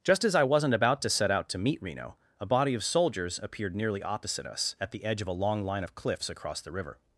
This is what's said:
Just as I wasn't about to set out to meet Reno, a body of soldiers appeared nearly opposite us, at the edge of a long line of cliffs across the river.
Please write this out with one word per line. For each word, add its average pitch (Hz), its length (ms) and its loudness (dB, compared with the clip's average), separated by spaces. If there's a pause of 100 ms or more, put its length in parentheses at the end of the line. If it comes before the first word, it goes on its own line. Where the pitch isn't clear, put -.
Just 190 220 4
as 196 80 4
I 170 80 6
wasn't 143 320 4
about 117 300 4
to 110 80 0
set 101 180 2
out 95 200 2
to 92 100 -4
meet 120 200 0
Reno, 64 380 -10 (220)
a 104 80 -6
body 127 260 2
of 107 100 -2
soldiers 107 600 0
appeared 101 320 -6
nearly 104 260 0
opposite 87 460 -6
us, - 320 -4
at 98 100 -4
the 98 140 -10
edge 107 180 -2
of 95 60 -4
a 92 40 -4
long 101 320 0
line 98 200 -2
of - 160 -8
cliffs - 320 -4
across 80 320 -8
the 76 100 -14
river. 85 280 -8 (180)